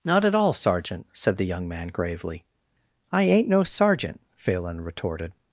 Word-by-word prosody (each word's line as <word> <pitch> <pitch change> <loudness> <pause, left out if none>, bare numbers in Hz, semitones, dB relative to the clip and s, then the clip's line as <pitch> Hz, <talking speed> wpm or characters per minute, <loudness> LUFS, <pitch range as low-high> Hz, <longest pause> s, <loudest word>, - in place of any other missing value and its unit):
"Not 195 +5 +3
at 210 0 +3
all, 205 -5 +3
sergeant," 85 -3 -1
said - - +1
the 95 - -1
young 90 -1 -6
man 85 0 -9
gravely. 85 -1 -7 0.7
"I 195 - +3
ain't 210 +4 +4
no 195 0 +4
sergeant," 200 0 +3 0.2
Phelan 85 -2 -4
retorted. 85 0 -8
90 Hz, 165 wpm, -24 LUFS, -, 0.7 s, ain't